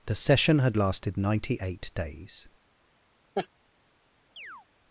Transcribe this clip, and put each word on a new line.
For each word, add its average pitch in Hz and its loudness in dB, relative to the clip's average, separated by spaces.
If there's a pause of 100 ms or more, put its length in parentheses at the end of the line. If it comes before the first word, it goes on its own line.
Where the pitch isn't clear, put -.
The 107 -2
Session 151 4
had 127 2
lasted 98 0
ninety 104 0
eight 92 -8
days. 78 -8 (2500)